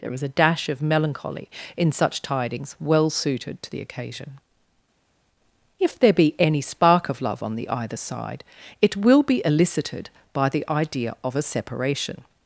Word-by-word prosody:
There - - -8
is 130 +3 -7
a - - -1
dash 160 +4 +3
of 150 -2 -5
melancholy 155 -1 -2 0.3
in 170 -2 +2
such - - 0
tidings 130 0 -5
well 155 +1 +3
suited 145 -5 -3
to - - -12
the - - -8
occasion. 135 - -11 1.4
If 360 -3 0
there 240 -6 +7
be 160 -5 +4
any 155 -5 +3
spark 170 +4 +4
of 140 - -5
love - - -4
on 110 +2 -5
the 115 - -7
either 115 -3 -5
side - - -8 0.4
it 205 -1 +4
will 250 +8 +7
be 265 -2 +1
elicited 155 -1 0 0.2
by 135 -2 +1
the 150 +1 -3
idea 150 -7 -2
of 130 +1 -5
a 145 - +1
separation. 135 -1 -4
150 Hz, 170 wpm, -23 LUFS, 135-165 Hz, 1.4 s, there